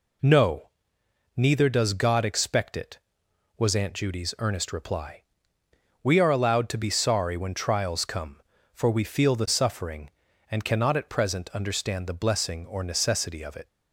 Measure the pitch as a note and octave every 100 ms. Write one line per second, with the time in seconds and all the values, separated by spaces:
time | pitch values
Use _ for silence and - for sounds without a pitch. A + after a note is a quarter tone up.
0 | _ _ C3+ D3 G2+ D2 - _ _ _
1 | _ _ _ - B2+ D3 C#3+ B2 A2 F#2+
2 | A#2 A#2 G#2+ - - A#2+ - - - -
3 | _ _ _ _ _ _ A2+ G#2 G2 F#2
4 | G2+ F2+ F2 - A2 F#2+ - E2+ - F2
5 | D2+ - _ _ _ _ _ _ _ _
6 | A#2+ F3 E3+ C3+ A#2+ A#2 A#2 A2+ G#2+ -
7 | - A2 F2 F2 F#2+ F#2 - G#2 F#2+ E2+
8 | - F#2+ D#2 C#2+ _ _ _ - A#2+ A2
9 | G#2 - C#3+ A#2+ A2 - B2 - E2+ D#2
10 | D2 _ _ _ _ A2 - A2 A#2+ D3+
11 | - - G#2 F#2 F2 G#2+ G2+ - - F#2+
12 | F2+ F2 A2 G#2 - E2 E2+ G2 F2+ E2
13 | - G2+ - D#2+ D2+ D#2+ - _ _